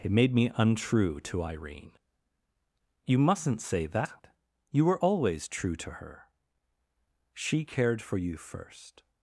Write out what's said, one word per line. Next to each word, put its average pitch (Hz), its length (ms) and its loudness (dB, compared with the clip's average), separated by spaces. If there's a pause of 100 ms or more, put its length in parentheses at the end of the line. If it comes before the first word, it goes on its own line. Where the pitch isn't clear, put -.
"It - 80 -2
made 123 220 4
me 120 220 4
untrue 107 640 2
to 87 220 -4
Irene." 78 500 -10 (1120)
"You 127 140 2
mustn't 143 420 2
say 85 260 -2
that! - 400 -6 (440)
You 147 140 2
were 180 140 2
always 143 500 0
true 87 280 -4
to - 160 -12
her." - 380 -16 (1000)
"She - 320 -2
cared 117 360 0
for - 160 -4
you 87 200 -2
first." - 680 -18 (200)